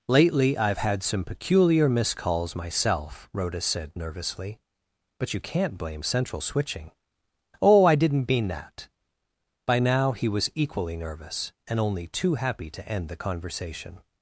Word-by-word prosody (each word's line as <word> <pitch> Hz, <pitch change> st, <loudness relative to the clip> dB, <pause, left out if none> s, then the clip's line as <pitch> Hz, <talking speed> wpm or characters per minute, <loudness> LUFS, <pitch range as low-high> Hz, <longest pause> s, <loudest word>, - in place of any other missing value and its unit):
"Lately 140 Hz, 0 st, +5 dB
I've 105 Hz, -3 st, 0 dB
had 100 Hz, -3 st, -1 dB
some 100 Hz, -1 st, 0 dB
peculiar 170 Hz, -, +4 dB
miscalls 85 Hz, -9 st, 0 dB
myself," 85 Hz, -, -2 dB
Rhoda 90 Hz, -3 st, -4 dB
said 80 Hz, -3 st, -2 dB
nervously. 90 Hz, +5 st, -7 dB, 0.6 s
"But -, -, -3 dB
you -, -, -3 dB
can't -, -, -3 dB
blame 80 Hz, -2 st, -8 dB
Central 125 Hz, +10 st, -1 dB
Switching!" 145 Hz, -, -3 dB, 0.7 s
"Oh, 205 Hz, -1 st, +9 dB
I 165 Hz, -4 st, +7 dB
didn't 145 Hz, -5 st, +1 dB
mean 120 Hz, -5 st, +2 dB
that!" 90 Hz, -, -10 dB, 0.8 s
By 125 Hz, -1 st, +3 dB
now 130 Hz, +2 st, +3 dB
he 115 Hz, +1 st, -2 dB
was 105 Hz, -2 st, 0 dB
equally 140 Hz, -, -3 dB
nervous 80 Hz, -2 st, -7 dB, 0.2 s
and 115 Hz, -1 st, -1 dB
only 100 Hz, -5 st, -2 dB
too 180 Hz, -, 0 dB
happy 125 Hz, -, -4 dB
to -, -, -13 dB
end 100 Hz, -7 st, -4 dB
the 85 Hz, -, -10 dB
conversation. 90 Hz, -3 st, -7 dB
105 Hz, 150 wpm, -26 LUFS, 85-130 Hz, 0.8 s, Oh